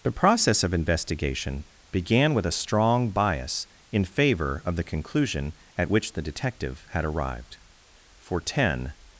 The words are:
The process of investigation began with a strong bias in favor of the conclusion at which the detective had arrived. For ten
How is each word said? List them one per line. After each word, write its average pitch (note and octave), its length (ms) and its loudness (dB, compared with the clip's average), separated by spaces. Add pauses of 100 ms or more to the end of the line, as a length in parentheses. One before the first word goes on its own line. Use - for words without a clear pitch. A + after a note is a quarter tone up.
The B2 80 0
process G3 520 4
of F2+ 100 0
investigation D2+ 880 -2 (280)
began A#2 420 4
with G2 140 2
a E2+ 40 0
strong A2+ 600 2
bias F#2 580 -2 (240)
in G2+ 140 2
favor E2 580 0
of E2+ 120 -2
the E2 80 -2
conclusion D#2 720 -2 (220)
at E2+ 140 -2
which G#2 240 0
the D#2+ 100 -6
detective D2+ 720 -8
had D#2 140 -2
arrived. C2+ 520 -6 (600)
For F2 240 -4
ten C#2 520 -2 (260)